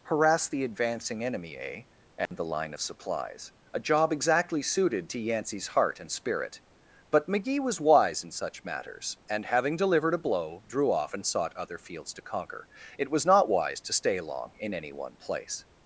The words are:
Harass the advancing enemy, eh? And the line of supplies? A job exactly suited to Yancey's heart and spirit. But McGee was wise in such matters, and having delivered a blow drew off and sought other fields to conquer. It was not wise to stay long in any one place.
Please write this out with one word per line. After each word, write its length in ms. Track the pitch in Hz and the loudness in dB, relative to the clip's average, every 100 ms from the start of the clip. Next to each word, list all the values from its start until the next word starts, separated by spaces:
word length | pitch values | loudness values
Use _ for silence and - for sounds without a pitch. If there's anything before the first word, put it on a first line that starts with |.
Harass 460 | - 156 156 160 - | 0 4 6 4 0
the 140 | 143 | -2
advancing 600 | 131 104 117 117 - 110 | -4 0 -2 -2 -6 -4
enemy, 340 | 123 113 82 67 | -4 -4 -8 -10
eh? 260 | 65 82 - _ _ - | -10 -10 -14 _ _ -6
And 200 | 90 87 | -6 -4
the 80 | |
line 280 | 82 78 78 | -4 -2 -4
of 100 | 73 | -6
supplies? 720 | - - 98 80 55 50 - _ _ | -8 -8 -6 -4 -4 -12 -18 _ _
A 60 | - | -8
job 320 | - 151 160 | 2 4 4
exactly 500 | 151 156 165 175 156 | 2 2 2 2 -4
suited 480 | - - 185 101 87 | -2 2 2 0 -4
to 100 | 123 | -6
Yancey's 480 | 110 113 - 98 - | -2 -2 -4 -8 0
heart 320 | - 95 - | 2 2 0
and 100 | 92 | -10
spirit. 520 | - 123 87 62 - _ _ _ - _ | -6 -2 -2 -4 -10 _ _ _ -20 _
But 160 | 151 - | 2 4
McGee 340 | 190 208 285 | -2 0 0
was 200 | 262 185 | 0 2
wise 420 | 151 147 95 80 | 8 8 8 0
in 80 | 85 | -8
such 340 | - 85 - | -8 -8 -8
matters, 540 | 90 71 - - - - - | -8 -8 -8 -10 -10 -10 -4
and 180 | 107 101 | -4 2
having 300 | 120 131 165 | 2 2 0
delivered 380 | 196 165 160 | 4 4 4
a 100 | 170 | 0
blow 380 | 151 95 80 87 - | 2 0 0 -8 -4
drew 260 | 127 139 | 0 2
off 220 | 85 73 | 2 0
and 120 | 98 | -4
sought 300 | 101 101 82 - | -2 -2 -2 -4
other 220 | 87 85 | -10 -10
fields 340 | - 82 76 | -10 -12 -10
to 80 | - | -14
conquer. 460 | - 98 85 - - - - - | -6 -6 -6 -12 -16 -20 -18 -6
It 120 | 135 | -2
was 140 | 147 | 0
not 240 | 170 190 - | 6 6 6
wise 320 | 95 73 69 | 2 2 -4
to 100 | - | -4
stay 280 | 104 123 95 | 0 0 0
long 340 | 78 67 60 - | -4 -8 -10 -8
in 160 | 107 | -6
any 180 | 90 76 | -6 -8
one 240 | 69 65 - | -10 -12 -12
place. 500 | - 78 - - - _ | -6 -6 -6 -12 -12 _